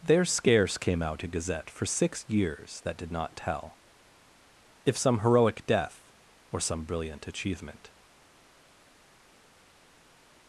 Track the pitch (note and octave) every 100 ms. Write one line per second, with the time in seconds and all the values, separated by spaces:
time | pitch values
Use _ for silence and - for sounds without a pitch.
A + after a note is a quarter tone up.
0 | - E3 F3+ - B2+ A2+ F#2 - - F2
1 | D#2+ D#2 F2+ E2+ F2 D#2 - - G2+ -
2 | F3 - - G#2+ F2 C#2+ - - F2 E2
3 | E2+ E2+ D#2+ - - D2+ D#2 - _ _
4 | _ _ _ _ _ _ _ - - A#2+
5 | C3+ A#2 A2+ A#2+ A2+ - - G#2+ D2 -
6 | - _ - _ _ E2+ - E2 D#2+ E2+
7 | D#2+ D2 - - G2 F2 D2 - - -
8 | _ _ _ _ _ _ _ _ _ _
9 | _ _ _ _ _ _ _ _ _ _
10 | _ _ _ _